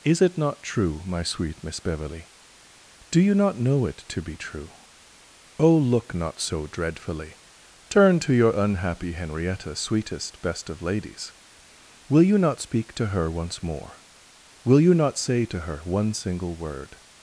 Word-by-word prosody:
Is 160 +3 +3
it 185 -2 +4
not 145 -3 -2
true, 85 -8 -2
my 90 -2 -4
sweet 80 -1 -4
Miss 80 +1 -7
Beverley? 80 0 -7 0.8
do 165 - +5
you 200 +3 +5
not 200 -7 +3
know 130 +1 +2
it - - -6
to - - -6
be - - -11
true? - - -11 0.9
Oh 160 +2 +7
look 120 -7 +1
not 85 -2 -5
so 75 -1 -3
dreadfully! 80 0 -7 0.5
turn 195 -4 +7
to 155 -3 0
your 115 -2 +5
unhappy 90 -4 -2
Henrietta; 85 0 -6
sweetest, 110 +3 -4
best - - -5
of - - -10
ladies! 95 +5 -6 0.7
will 150 +4 +7
you 200 +4 +6
not 160 - +2
speak 115 -1 -4
to 120 - -2
her 90 -6 -1
once 85 +2 -6
more? 80 -5 -9 0.6
will 130 +4 +7
you 175 +4 +7
not 145 -5 +2
say 125 -4 +1
to 95 - -7
her 80 -3 -9
one 100 +6 -1
single 90 -6 -5
word?" 80 -4 -11
100 Hz, 165 wpm, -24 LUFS, 85-140 Hz, 0.9 s, Oh